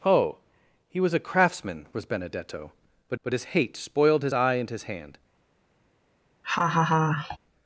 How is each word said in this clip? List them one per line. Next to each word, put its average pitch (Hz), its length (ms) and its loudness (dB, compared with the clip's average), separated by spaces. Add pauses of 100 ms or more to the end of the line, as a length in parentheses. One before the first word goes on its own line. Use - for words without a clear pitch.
Oh, 135 340 4 (500)
he 180 120 -6
was 180 140 2
a 165 60 2
craftsman, 101 720 0
was 107 120 -6
Benedetto, 85 680 -8 (360)
but 127 140 -6
but 127 120 -4
his - 220 -6
hate 147 200 0
spoiled 147 480 2
his 139 120 -2
eye 127 220 2
and 123 140 -2
his 113 160 -10
hand. 78 340 -12 (2500)